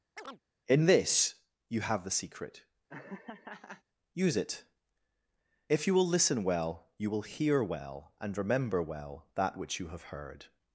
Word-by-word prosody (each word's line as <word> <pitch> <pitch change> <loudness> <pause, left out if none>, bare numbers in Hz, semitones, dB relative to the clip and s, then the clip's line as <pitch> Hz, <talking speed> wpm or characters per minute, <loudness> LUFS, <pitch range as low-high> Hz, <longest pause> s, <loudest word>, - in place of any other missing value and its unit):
In 145 +5 +5
this 190 - +5 0.3
you 115 -2 -3
have 110 -5 -2
the 95 - -9
secret. 95 - -4 1.5
Use 180 -3 +1
it. - - -3 1.1
If 150 +4 +2
you 190 - +4
will 185 0 +5
listen 175 - +4
well, 80 -2 -3
you 105 0 -3
will 105 0 -3
hear 140 +5 0
well 70 -6 -9
and 100 -2 -7
remember 110 0 0
well 75 -3 -11
that - - -1
which - - -5
you - - -9
have - - -13
heard. 70 -2 -13
105 Hz, 140 wpm, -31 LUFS, -, 1.5 s, In